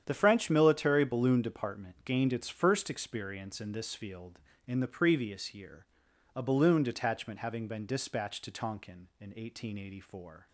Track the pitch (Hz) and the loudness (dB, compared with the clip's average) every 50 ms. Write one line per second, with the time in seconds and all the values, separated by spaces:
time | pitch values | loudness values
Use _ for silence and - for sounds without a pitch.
0 | _ - 139 - - 208 226 233 - - 160 151 156 156 151 151 - 147 143 147 | _ -4 0 6 6 6 6 6 2 2 6 8 8 8 6 6 2 4 4 4
1 | 143 123 123 120 120 127 127 123 110 113 - - - 104 98 104 98 92 - _ | 4 2 2 2 4 4 4 4 2 0 -4 -6 -8 -8 -6 -8 -14 -16 -18 _
2 | _ - 127 127 135 131 123 120 - - - - - 180 208 202 - - 147 - | _ -2 0 2 2 2 0 -2 -6 -8 -4 2 4 4 4 2 -2 -6 -8 -8
3 | - - - 110 101 98 98 98 98 98 - - 110 104 104 113 113 - - - | -10 -8 -6 -6 -6 -6 -8 -10 -10 -12 -10 -10 -8 -6 -6 -6 -8 -8 -10 -10
4 | 113 101 92 90 90 90 87 - _ _ _ _ _ - 123 127 127 127 - - | -10 -12 -12 -12 -14 -18 -20 -20 _ _ _ _ _ -4 -2 -2 -2 -4 0 2
5 | 170 170 170 139 123 104 98 95 - - - 101 95 78 69 76 - _ _ _ | 4 4 4 4 0 -6 -6 -10 -12 -12 -12 -14 -18 -18 -18 -20 -20 _ _ _
6 | _ _ _ _ _ _ _ 131 123 131 135 135 151 175 170 156 139 123 117 - | _ _ _ _ _ _ _ -6 -2 0 4 6 6 6 6 6 4 0 -2 0
7 | - 117 113 - - - 107 - - 117 110 113 113 104 113 107 107 101 131 131 | -2 -2 -2 -2 -6 -12 -10 -8 -8 -6 -6 -6 -6 -6 -6 -8 -6 -6 -6 -6
8 | - - - 117 104 101 - - - 101 95 - 120 113 107 98 - - 90 90 | -6 -4 -4 -4 -4 -6 -8 -10 -12 -12 -8 -6 -6 -6 -6 -8 -12 -16 -18 -18
9 | 90 87 _ _ 107 98 - 110 113 117 117 - - 113 104 104 98 98 95 98 | -20 -20 _ _ -16 -14 -12 -10 -12 -12 _ -10 -8 -8 -6 -8 -8 -10 -12 -14
10 | 92 - - 95 87 85 80 78 - _ | -14 -14 -14 -14 -14 -16 -18 -20 -20 _